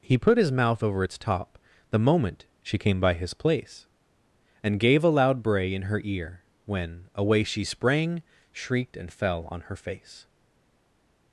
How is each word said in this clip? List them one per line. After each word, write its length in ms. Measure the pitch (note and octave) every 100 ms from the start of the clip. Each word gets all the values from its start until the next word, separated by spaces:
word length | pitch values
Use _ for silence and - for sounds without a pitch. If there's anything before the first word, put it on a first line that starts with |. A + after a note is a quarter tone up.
He 160 | - B2+
put 200 | - A#3+
his 140 | F3
mouth 300 | B2+ A#2 A#2+
over 220 | A2 F#2+
its 160 | F#2+ -
top, 420 | - F#2 - _ _ _ _
The 80 | A2+
moment 480 | A#2+ E3+ G2+ D2+ - _
she 140 | - G#2
came 240 | G#2+ F#2+
by 120 | F#2
his 200 | E2+ F2
place; 540 | - D#3 C#3+ G#2 - _ _ _ _ _ _ _ _
And 160 | G#2+ G#2
gave 240 | A#2 D3
a 60 | E3
loud 340 | D3 C3 C3
bray 300 | A2 G2+ F#2
In 100 | F#2+
her 180 | F#2+ G#2
ear, 420 | G2+ F#2+ E2 F2+ _ _
when, 440 | - G2 E2+ E2+ F#2+
away 280 | - G2+ G#2+
She 200 | G#2+ -
sprang, 600 | F#2+ - A#2+ D3 D#3+ E3+ _ _ _
shrieked, 440 | - - B2+ B2+
and 160 | - F2+
fell 360 | - G2 F2 D#2+
on 100 | F2+
her 140 | -
face. 520 | F#2+ - F#2+ - - _ _ _ _ _ _ _ _ _ _ _